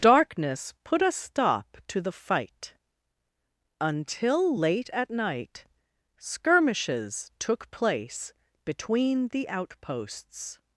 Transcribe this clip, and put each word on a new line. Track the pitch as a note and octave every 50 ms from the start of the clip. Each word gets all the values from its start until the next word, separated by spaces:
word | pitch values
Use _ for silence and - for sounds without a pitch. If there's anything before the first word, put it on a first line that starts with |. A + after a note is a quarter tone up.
Darkness | - A3+ B3 C#4+ D#4+ _ - F3 D#3 C#3+ C3 - - - - _ _
put | - D#4+ E4+ F#4+
a | F#4
stop | - - - - _ - B3+ F#3 A#2+ G2+ - _ - - -
to | - - G3
the | F3 F#3+
fight, | - - - - F#3+ D3 A2 - _ _ - - _ _ _ _ _ _ _ _ _ _ _ _ _ _ _ _ _ _ _ _ _ _
until | D3+ D#3 D3+ D3+ D3+ - - - A#3 A#3+ C#4 E4+ F#4+ F4+
late | C#4 F3 D#3+ D#3+ F3 A#3 B3 -
at | - A3+ B3+ -
night | A#3 A#3 A3 G3 C#3+ A#2+ A#2+ _ _ - - _ _ _ _ _ _ _ _ _ _ _
skirmishes | - - - - - D#4+ F4 F4+ D#4+ C4+ G#3+ - - - C3+ A#2+ G#2+ G#2 - - - - _ _
took | - - A3+ - - _
place | - - A#3+ A3 D#3+ A2+ G#2 B2 - - - - _ _ _ _ _ _ _
between | - D3+ - - - A3 A#3+ C4 C4 C4+ C4 B3+ A#3
the | - C4+ C4+ -
outposts. | F#3+ F#3 F#3 - - _ - - C#3 A#2+ G#2+ - - - - _ - - - - - _ _ _ _